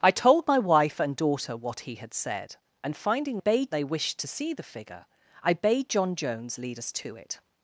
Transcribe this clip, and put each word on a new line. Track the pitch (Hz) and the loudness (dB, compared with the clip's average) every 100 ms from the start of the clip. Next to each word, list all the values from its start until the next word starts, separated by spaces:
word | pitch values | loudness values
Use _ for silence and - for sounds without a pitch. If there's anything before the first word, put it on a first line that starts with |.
I | 185 | 4
told | 190 247 330 302 | 6 6 6 6
my | 269 | 2
wife | 190 156 151 - | 6 6 6 0
and | 143 | -2
daughter | 135 156 139 - | 2 0 0 -4
what | 117 120 117 | -8 -8 -8
he | - | -10
had | 117 113 | -12 -10
said, | - 127 101 98 - _ _ | -8 -6 -6 -8 -18 _ _
and | 143 151 | -8 -4
finding | 208 247 285 220 | -2 -2 -2 -2
bade | 208 233 269 | 2 2 0
they | 151 | -2
wished | 139 156 - - | -2 -2 -4 -6
to | - | -10
see | - 311 | -6 -6
the | 311 | -8
figure, | - 113 107 87 - _ _ - | -10 -14 -14 -18 -20 _ _ -4
I | 170 | -2
bade | 170 208 254 262 | 2 2 2 0
John | 208 185 | 0 0
Jones | 180 139 113 120 - | -2 -4 -6 -8 -8
lead | 127 117 | -8 -8
us | - | -10
to | - 123 110 | -10 -10 -14
it. | 73 - _ _ | -14 -16 _ _